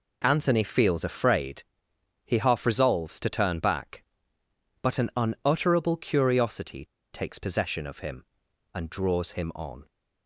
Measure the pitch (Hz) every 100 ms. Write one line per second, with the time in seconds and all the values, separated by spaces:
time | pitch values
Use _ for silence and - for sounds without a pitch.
0 | _ _ 127 151 139 113 104 - 107 82
1 | 90 - 127 98 67 - - _ _ _
2 | _ _ _ 113 123 120 120 107 131 92
3 | 80 - - - 98 85 101 78 - -
4 | _ _ _ _ _ _ _ _ 127 127
5 | 117 - 113 - 143 160 180 170 165 165
6 | - 147 131 127 117 - - 69 73 _
7 | _ - 92 - 101 95 90 - 71 -
8 | 78 65 _ _ _ _ _ 92 82 -
9 | 95 87 85 - 82 80 76 64 73 _
10 | _ _